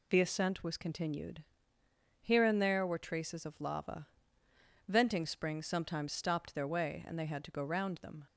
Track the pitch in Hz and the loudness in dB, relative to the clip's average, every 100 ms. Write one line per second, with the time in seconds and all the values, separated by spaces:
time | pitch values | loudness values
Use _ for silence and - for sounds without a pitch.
0 | _ 185 180 - 190 190 170 - 170 165 | _ 4 4 2 0 0 -6 -4 -6 -2
1 | 160 147 165 160 - _ _ _ _ _ | -2 -2 -6 -10 -18 _ _ _ _ _
2 | _ _ - 233 226 208 196 190 185 165 | _ _ 4 6 8 6 4 4 2 -2
3 | - 165 160 165 156 - 147 151 - - | -2 -4 -4 -6 -8 -6 -4 -2 -4 -10
4 | 147 _ _ _ _ _ _ _ - 208 | -12 _ _ _ _ _ _ _ 2 4
5 | 240 185 160 - 160 156 - 170 160 160 | 4 2 -2 -4 -2 -2 -2 -2 0 -4
6 | 147 - - 170 - - 139 170 156 143 | -4 -4 0 -2 -2 -4 -2 0 -2 -4
7 | - 165 156 143 147 147 143 175 196 175 | -6 -4 -4 -4 -6 -6 -2 -2 -2 -6
8 | - 151 143 | -10 -14 -16